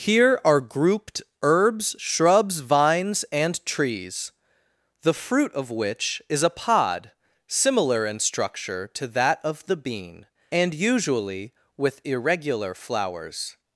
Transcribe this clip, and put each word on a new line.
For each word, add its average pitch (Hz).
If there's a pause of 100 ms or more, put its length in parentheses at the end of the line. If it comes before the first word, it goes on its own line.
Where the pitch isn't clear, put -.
Here 240
are 151
grouped 160 (220)
herbs, 202
shrubs, 180
vines, 156
and 156
trees, 104 (720)
the 160
fruit 262
of 135
which 110
is 147
a 170
pod 113 (340)
similar 139
in 107
structure 98
to 143
that 123
of 156
the 190
bean, 95 (280)
and 175
usually 131 (240)
with -
irregular 131
flowers. 90 (180)